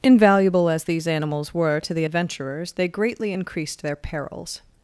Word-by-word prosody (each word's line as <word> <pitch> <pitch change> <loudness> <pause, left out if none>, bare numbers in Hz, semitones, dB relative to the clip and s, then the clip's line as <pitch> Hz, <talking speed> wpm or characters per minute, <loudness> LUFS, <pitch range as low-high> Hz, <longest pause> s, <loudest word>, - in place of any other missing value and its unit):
Invaluable 195 -8 +7
as 160 -1 0
these 165 -1 -2
animals 150 -2 -2
were 160 -3 +1
to 175 - -5
the 165 -1 0
adventurers, 160 -1 -3
they 180 0 0
greatly 215 +2 -2
increased 175 -5 -6
their 145 -1 -4
perils. 145 - -9
170 Hz, 160 wpm, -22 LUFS, 155-185 Hz, -, Invaluable